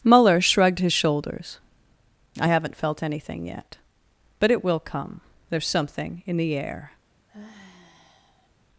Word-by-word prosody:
Muller 230 -7 +8
shrugged 185 -1 +5
his 180 -2 +1
shoulders: 150 -2 -1 0.8
"I 160 - +1
haven't 160 -2 +1
felt 155 0 -4
anything 150 - -7
yet 85 - -13 0.6
but 215 +3 +4
it 235 - +1
will 170 -3 0
come 175 +5 -10 0.3
there's 160 -2 -3
something 170 +1 -4
in 175 -3 -4
the 165 -3 -1
air." 145 +1 -8
165 Hz, 125 wpm, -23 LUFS, 150-185 Hz, 0.8 s, Muller